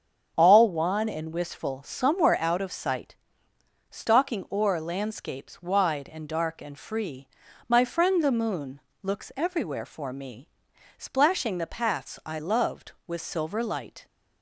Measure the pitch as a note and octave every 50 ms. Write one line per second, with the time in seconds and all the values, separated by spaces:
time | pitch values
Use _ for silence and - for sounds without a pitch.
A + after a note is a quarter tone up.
0 | _ _ _ _ _ _ _ - E3 F3+ G3+ A3 A#3 G#3 E3+ D#3+ D#3+ F3+ G3 G#3
1 | A3 A3 - D#3 D#3 D#3+ D#3+ E3+ F3 - - - - C#3+ C3+ C3 - - - -
2 | B3 C4+ E4 G4 E4+ A#3 E3+ - E3 E3 E3+ F#3+ G3 F#3 - - - D3 C3 A#2+
3 | - - - _ _ _ _ _ _ _ _ _ _ _ _ _ _ _ - -
4 | - - A3 B3 - - A#3+ G3 F3 - F#3+ G3+ G#3+ G#3 F#3 D#3+ D#3+ E3+ F3 F#3+
5 | G#3 A3 G#3+ - - D#3+ C3+ C3+ - - - - E3+ F3 F#3+ G3+ F#3+ E3+ D3+ C#3+
6 | C#3 - C#3+ D#3+ D#3 C#3+ D#3 D#3+ E3 D#3+ D#3 - - D3 C#3+ - - - A3 A3+
7 | A3 E3+ C3+ C3 C#3 _ _ _ _ - - - - _ A#3+ A#3+ B3+ B3 - -
8 | F4 F#4+ F#4+ F4 D4+ C#4+ A#3+ A3+ A3+ A3+ G3+ D#3+ C#3+ C3 C#3 C#3 _ _ _ _
9 | - F#3+ G3+ G3 - - - C4 D#4 F4+ - F4 G#3+ D#3+ C#3 A#2 A#2 - - -
10 | D3 C3 B2+ C#3 C#3 C3 A2+ A2 C#3+ _ _ _ _ _ _ _ - - _ _
11 | - - - C4 C#4 D#4+ F#4 - - A3+ F#3 F3 E3 - - - A#3+ A3 E3+ C3+
12 | - - - - _ - D#3 D#3 D3+ F3 G#3+ B3 A3 C3+ C3+ C#3+ - - - _
13 | _ - E3+ E3 - - - E3+ D#3 D#3+ F#3 A3 A#3+ A3 D#3+ C#3 A#2 - _ -
14 | - _ _ _ _ _ _ _